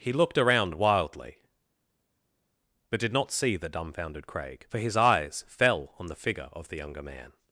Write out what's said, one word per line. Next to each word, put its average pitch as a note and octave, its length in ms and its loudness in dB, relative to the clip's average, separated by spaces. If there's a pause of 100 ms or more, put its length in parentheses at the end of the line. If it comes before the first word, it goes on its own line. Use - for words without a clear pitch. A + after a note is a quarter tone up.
He B2 120 -4
looked D#3+ 260 2
around A#2+ 340 4
wildly, E2+ 640 2 (1500)
but G#2+ 120 -2
did A2 120 -2
not C3+ 200 -2
see A#2 240 -2
the E2+ 120 -8
dumbfounded D#2+ 560 -8
Craig, C2+ 440 -12
for A#2 100 -8
his A2 160 -4
eyes A2 540 2
fell G2+ 500 0
on F2 80 -10
the E2 80 -8
figure G2 380 -6
of F2 160 -14
the E2 80 -10
younger D2 260 -10
man. C2 300 -16 (200)